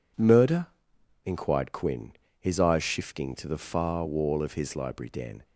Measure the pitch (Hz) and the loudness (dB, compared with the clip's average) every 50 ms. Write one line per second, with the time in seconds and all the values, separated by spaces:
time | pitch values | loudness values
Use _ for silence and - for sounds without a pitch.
0 | _ _ _ - 113 110 113 120 123 139 165 175 170 - _ _ _ _ _ _ | _ _ _ 2 6 8 8 8 8 6 2 -2 -4 -8 _ _ _ _ _ _
1 | _ _ _ _ _ 95 90 82 - - 73 69 65 - - - - 78 65 58 | _ _ _ _ _ -6 -6 -4 0 0 0 0 0 -4 -6 -4 -2 -2 -2 -4
2 | 55 57 - _ _ _ _ _ - 92 87 90 90 85 82 80 - - - - | -8 -14 -18 _ _ _ _ _ -4 -2 2 4 4 4 4 2 0 -2 -4 -6
3 | 82 - - - 71 67 64 - - 73 78 80 - - - 87 85 85 85 85 | -6 -8 -8 -8 -8 -8 -8 -10 -6 -8 -8 -8 -8 -4 -4 -2 -2 -2 -2 -4
4 | 82 78 73 78 78 73 73 76 76 73 - 80 73 67 - - 67 64 58 - | -4 -4 -2 -2 -2 0 -2 -2 -4 -4 -4 -6 -6 -6 -6 -8 -8 -8 -8 -10
5 | 64 58 - 69 62 58 52 53 - _ _ | -12 -10 -10 -10 -10 -10 -12 -16 -20 _ _